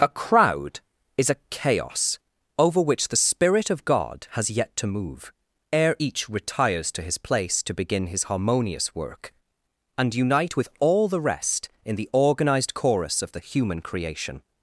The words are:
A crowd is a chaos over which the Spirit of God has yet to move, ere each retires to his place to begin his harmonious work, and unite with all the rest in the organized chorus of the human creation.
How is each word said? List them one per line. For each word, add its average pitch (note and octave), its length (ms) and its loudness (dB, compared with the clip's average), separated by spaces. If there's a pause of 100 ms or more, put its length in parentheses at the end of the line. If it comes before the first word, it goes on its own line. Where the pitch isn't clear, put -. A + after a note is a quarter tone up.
A D3 40 2
crowd F#2 720 2 (360)
is C3 140 2
a C3+ 60 2 (160)
chaos - 640 -2 (400)
over E3+ 240 4
which D3 280 0
the - 60 -4
Spirit F#3 540 2
of F3 160 -4
God D#2 460 0
has A2+ 180 -2
yet A2+ 280 -2
to A2+ 100 -2
move, G2 440 -6 (400)
ere D#3+ 280 2
each - 300 -4
retires G#2 640 -2
to F2 100 -8
his F2 160 -6
place G#2 440 -2
to G2 120 -6
begin F#2+ 320 -2
his F#2 180 -4
harmonious G#2 720 -2
work, - 380 -10 (640)
and B2 180 0
unite C#3 400 0
with C3+ 140 0 (100)
all F#3+ 300 4
the F3+ 100 -2
rest - 500 -2 (160)
in A2 120 -2
the G#2+ 160 -6
organized C#3 600 2
chorus G2 460 2
of - 120 -8
the E2+ 80 -8
human G2 400 -2
creation. D#2+ 600 -6 (220)